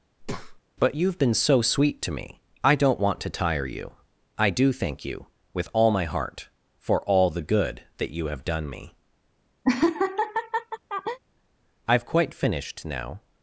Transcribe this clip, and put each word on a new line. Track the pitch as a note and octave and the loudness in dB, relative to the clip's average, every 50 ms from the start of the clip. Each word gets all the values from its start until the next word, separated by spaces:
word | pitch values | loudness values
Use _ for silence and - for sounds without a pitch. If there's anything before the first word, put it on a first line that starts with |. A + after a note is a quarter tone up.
| _ _ _ _ - - - - - - - - _ _ _ - | _ _ _ _ -8 -8 -6 -6 -8 -14 -18 -20 _ _ _ 0
But | B2 B2+ - | 0 0 2
you've | G2+ F#2 F#2+ F#2 - | 0 -2 -2 2 2
been | C3+ B2 A2 | 2 2 4
so | - - - C#3+ B2 | 2 4 4 4 4
sweet | A2+ - - C3+ C#3+ D3 - - | 4 2 2 2 2 2 0 -2
to | - - | -6 -6
me; | D#2 B1 G1+ G1+ - _ _ _ _ _ | -6 -6 -8 -10 -16 _ _ _ _ _
I | - C3+ D3 | 2 2 4
don't | C#3 C#3+ C3+ - - | 4 4 2 4 4
want | G2 G2+ F#2 - | 2 0 0 0
to | - G2 | -6 -8
tire | - - F2+ E2+ D#2+ C#2+ C2+ | -4 -2 0 0 0 0 -2
you. | C2 A1 G#1 G1+ G1+ - _ _ _ _ _ _ _ _ - | -4 -6 -8 -10 -12 -14 _ _ _ _ _ _ _ _ 0
I | G#2+ G#2 | 0 0
do | F2+ B2+ C3 C#3 B2+ | 2 4 2 2 2
thank | - - D#2+ C#2 - - | 0 -4 -4 -4 -6 -8
you, | C#2 B1+ - - _ _ _ _ _ _ | -10 -10 -10 -12 _ _ _ _ _ _
with | F2+ E2+ - | -4 -4 -2
all | - A2+ A2+ A2+ | 2 4 4 4
my | G#2+ F#2+ F2 | 4 2 0
heart, | D#2 D2+ D2+ C2 - - - - _ _ _ _ _ _ | 0 -2 -4 -4 -4 -8 -14 -18 _ _ _ _ _ _
for | _ _ - G2+ E2+ - | _ _ 0 0 0 2
all | - G2 F#2+ F#2 F2+ | 4 4 6 4 4
the | D#2 E2+ | 2 -4
good | D#2+ - G#2 G#2+ E2+ B1 A#1 B1 - _ _ | -2 0 2 2 2 0 -4 -10 -16 _ _
that | - - B1 | -6 -6 -4
you | C2+ E2 D#2+ | -4 -4 -4
have | D2 D2 C2+ - | -4 -4 -4 -4
done | - E2 D#2+ D#2 C#2+ | -4 -4 -4 -4 -6
me. | B1 G1+ - - _ _ _ _ _ _ _ _ _ _ _ _ _ _ _ C4 - - - E4+ - A4+ F#4+ F#4+ F#4+ G4 A4+ A4 G#4+ A4+ A#4+ - - A#4 A#4 _ A#4 - _ _ - - - A4 B4 C5 _ _ _ _ _ _ _ _ _ _ _ _ _ | -8 -10 -14 -18 _ _ _ _ _ _ _ _ _ _ _ _ _ _ _ -2 2 2 2 0 2 0 -2 -2 0 -2 -4 -2 -2 -6 -6 -4 -6 -6 -6 _ -16 -16 _ _ -8 -6 -6 -6 -8 -8 _ _ _ _ _ _ _ _ _ _ _ _ _
I've | - A#2+ A#2+ - | 0 0 0 0
quite | - - E3 E3+ - - | 0 0 0 0 0 -4
finished | - - B2 F2 C#2+ - - - - - | -2 -2 -2 0 -2 -6 -10 -14 -10 -8
now. | D#2+ C#2+ B1 A#1 A#1+ D#2+ G2+ _ _ _ _ | -6 -6 -6 -6 -8 -10 -14 _ _ _ _